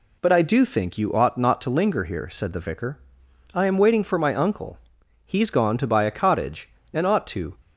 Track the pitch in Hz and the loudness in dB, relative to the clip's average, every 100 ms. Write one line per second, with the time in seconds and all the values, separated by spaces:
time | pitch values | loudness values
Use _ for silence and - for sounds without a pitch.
0 | _ _ 180 175 160 233 262 113 90 - | _ _ 2 4 4 2 2 0 -2 -4
1 | 107 107 123 - 123 - - 131 208 143 | -2 2 2 2 0 0 0 0 0 -2
2 | 85 85 62 - 98 87 82 80 - 143 | -4 -6 -8 -6 -6 -6 -8 -8 -8 -10
3 | - _ _ _ _ 180 190 190 208 226 | -20 _ _ _ _ -2 0 4 4 4
4 | 196 180 147 110 180 202 90 92 _ _ | 0 0 0 0 -2 -2 -10 -14 _ _
5 | _ _ _ 190 220 131 107 113 123 110 | _ _ _ -2 0 2 0 0 0 2
6 | 107 - 190 131 71 78 - _ _ 156 | 0 0 0 0 -2 -10 -18 _ _ -2
7 | 185 208 - 101 82 - _ | 0 -2 -2 -8 -8 -10 _